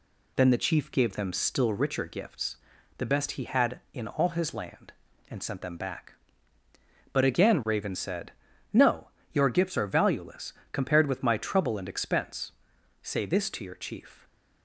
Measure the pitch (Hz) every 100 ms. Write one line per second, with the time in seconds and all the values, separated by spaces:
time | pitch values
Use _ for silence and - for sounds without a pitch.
0 | _ _ _ - 131 120 - 156 - -
1 | 117 104 95 - - - 120 104 147 -
2 | 85 - - - - - _ _ _ -
3 | 120 143 - - 120 135 120 - _ 127
4 | 110 - 170 165 160 110 87 - - -
5 | _ _ _ 107 - 98 90 85 95 87
6 | - _ _ _ _ _ _ _ _ _
7 | _ 135 131 120 214 175 110 107 101 92
8 | - 87 - _ _ _ _ 214 269 80
9 | - _ _ 143 139 143 180 - 101 147
10 | 196 117 85 - - - - - 131 151
11 | 147 131 123 110 - 190 147 104 92 -
12 | - 160 - - - _ _ _ _ _
13 | - 127 101 190 - - 95 92 - 113
14 | - - _ _ _ _